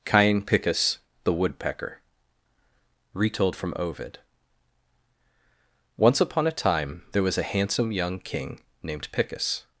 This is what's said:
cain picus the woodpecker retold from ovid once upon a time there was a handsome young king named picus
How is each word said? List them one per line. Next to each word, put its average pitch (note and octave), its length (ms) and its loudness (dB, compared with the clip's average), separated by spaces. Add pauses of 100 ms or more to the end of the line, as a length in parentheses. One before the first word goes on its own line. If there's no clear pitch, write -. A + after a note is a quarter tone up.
cain G#2 380 4
picus - 560 0 (260)
the G2 80 2
woodpecker - 680 -4 (1120)
retold G2 420 0
from F2+ 220 -4
ovid D#2+ 400 -6 (1800)
once - 240 6
upon D#3+ 280 2
a D#3+ 40 2
time E2 600 -2
there G2+ 120 2
was F#2 140 2
a F2+ 60 0
handsome G2+ 480 -2
young F#2 280 -2
king - 400 -8 (220)
named D2+ 300 -8
picus - 520 -4 (160)